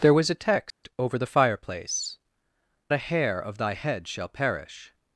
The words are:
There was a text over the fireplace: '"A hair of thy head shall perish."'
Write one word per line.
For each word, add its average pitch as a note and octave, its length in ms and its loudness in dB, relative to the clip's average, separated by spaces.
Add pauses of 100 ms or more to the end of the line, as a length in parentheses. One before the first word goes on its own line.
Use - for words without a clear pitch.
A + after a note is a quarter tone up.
There D3+ 140 8
was D#3+ 160 4
a E3+ 40 0
text - 600 -2
over B2+ 220 -2
the B2 80 -2
fireplace: - 880 -2 (760)
'"A C#3+ 40 2
hair C3 420 0
of G2+ 200 -8
thy G#2 160 -2
head G#2 320 -4
shall F#2 200 -8
perish."' - 680 -6 (240)